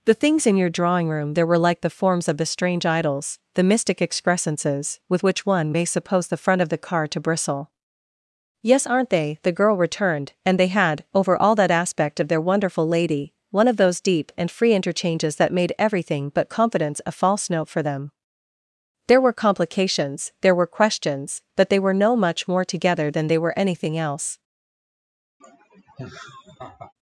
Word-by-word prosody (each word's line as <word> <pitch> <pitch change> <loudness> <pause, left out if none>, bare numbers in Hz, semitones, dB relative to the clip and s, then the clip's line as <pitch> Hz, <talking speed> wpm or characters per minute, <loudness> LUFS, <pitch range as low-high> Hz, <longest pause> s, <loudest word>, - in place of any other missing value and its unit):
The 225 - +6
things 295 +3 +2
in 205 -3 +5
your 180 -2 +1
drawing 175 0 0
room 150 -1 -4
there 170 - +3
were 170 +1 +3
like 175 0 +1
the 170 -3 -4
forms 185 -3 0
of 165 -3 -1
the 165 - -2
strange 175 +2 -1
idols, 155 -3 -2 0.2
the 180 - +1
mystic 200 0 +2
excrescences, 155 -4 -1
with 180 0 -1
which 190 +1 0
one 170 -6 0
may 170 +1 +1
suppose 175 +1 -1
the 175 - -4
front 185 -2 +1
of 170 - -1
the 165 - -2
car 160 0 -3
to 165 - -6
bristle." 155 -2 -3 0.9
"Yes, 260 +4 +4
aren't 250 0 0
they?" 155 -5 -1
the 180 - +1
girl 205 +5 +3
returned; 170 -4 -1
and 185 0 +3
they 185 0 +4
had, 185 -7 +1
over 190 -2 +3
all 205 +5 +4
that 195 -4 +3
aspect 165 -3 0
of - - -2
their 165 -2 +2
wonderful 185 -2 0
lady, 165 -3 -1 0.2
one 215 +5 +4
of 250 - +2
those 180 -3 +3
deep 175 -7 -1
and 175 0 -3
free 230 +3 +2
interchanges 165 -4 -2
that - - +2
made 180 -1 -1
everything 170 -9 -1
but - - -1
confidence 190 -10 -1
a 175 - -5
false 195 +3 0
note 160 -3 -2
for 165 - -3
them. 145 -1 -6 1.0
There 245 +2 +8
were 250 -3 +3
complications, 185 -7 -1
there 185 -1 +5
were 175 -1 -1
questions; 155 -10 -1 0.2
but 190 -1 +5
they 200 -1 +3
were 195 0 +1
no 210 +5 +3
much 175 -6 -1
more 185 0 0
together 175 -4 -1
than 155 0 -2
they 165 0 +3
were 165 +3 -2
anything 165 -4 -2
else. 155 -1 -4
175 Hz, 180 wpm, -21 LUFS, 160-195 Hz, 1.0 s, There